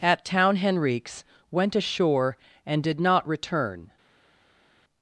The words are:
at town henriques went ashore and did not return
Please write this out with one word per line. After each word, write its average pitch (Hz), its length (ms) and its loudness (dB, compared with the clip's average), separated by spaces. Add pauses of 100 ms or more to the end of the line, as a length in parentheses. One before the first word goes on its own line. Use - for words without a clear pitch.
at 175 220 2
town 190 300 2
henriques 175 680 -2 (280)
went 185 240 0
ashore 143 600 0 (300)
and 151 180 -2
did 151 160 -2
not 180 280 2
return 120 640 -4 (1120)